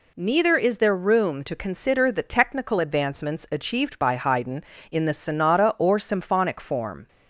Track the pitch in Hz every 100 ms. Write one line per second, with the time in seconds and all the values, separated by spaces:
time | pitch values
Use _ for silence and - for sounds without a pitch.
0 | _ - 185 294 339 330 247 220 214 190
1 | 185 226 196 139 139 165 196 180 262 262
2 | 262 190 - 240 247 269 - 196 156 147
3 | 143 131 147 160 - 151 - 240 285 -
4 | 131 123 143 127 123 139 - - - 160
5 | 156 147 - 156 156 180 214 - 175 208
6 | - 196 - 185 180 - - 135 110 73
7 | - _